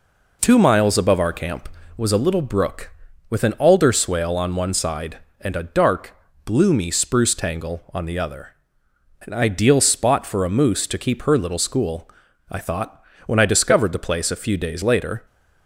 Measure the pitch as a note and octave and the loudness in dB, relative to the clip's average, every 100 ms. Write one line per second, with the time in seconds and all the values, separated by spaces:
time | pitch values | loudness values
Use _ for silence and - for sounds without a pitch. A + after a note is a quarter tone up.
0 | _ _ _ _ - B3 D#3+ G#2+ G#2 G2+ | _ _ _ _ 4 6 6 6 4 2
1 | F#2+ F#2 E2+ - E2 C#2 - - - - | 2 2 0 -4 -8 -8 -12 -18 -18 -8
2 | A2 G2+ D3+ F#3 C#3 G2 F2 - - - | -2 0 0 -2 -2 -2 -2 -4 -18 -18
3 | - - _ A2 A2+ - D3+ F#3 D3 - | -20 -20 _ -2 -2 2 4 6 4 2
4 | - F2 E2+ F2 F2+ F2+ F2+ F#2 E2+ D#2 | -2 -2 -2 -2 -2 -2 -2 -2 -4 -6
5 | D#2+ - - _ G2 F2 E2 E3+ D#3+ F#2+ | -10 -14 -20 _ -6 -6 -4 2 2 0
6 | - _ _ _ - A2+ G3+ C3+ E2+ - | -8 _ _ _ -4 2 2 2 0 -4
7 | - B2 A#2 - F2 E2 E2 E2+ - F#2+ | 0 0 0 -2 -4 -6 -8 -10 -8 -8
8 | E2 F2 D#2+ C#2 C#2 _ _ _ _ _ | -4 -4 -6 -8 -18 _ _ _ _ _
9 | _ _ - G#2+ A#2 F#2 A2 C#3+ - - | _ _ -10 -2 -2 4 4 6 4 2
10 | A2+ C#3 - G2+ F2+ G#2+ C#3+ F#2 - - | 0 0 -2 -2 0 2 2 0 -4 -4
11 | - A#2+ - D3+ E2+ F2 - C3 F2+ D#2+ | -4 -2 0 0 0 -4 -4 -2 -4 -6
12 | - _ _ _ _ F#2+ - E2+ A2+ - | -12 _ _ _ _ -10 -6 -6 -8 -12
13 | _ _ - A2+ G#2 - - G3 G2+ F2+ | _ _ -2 2 4 2 4 2 2 -4
14 | - E2+ - - - F#2+ E2+ D#2+ G#2 A2+ | -4 -4 -4 -4 -4 -2 -4 -4 0 0
15 | D#2+ G#2+ _ _ _ _ | -2 -10 _ _ _ _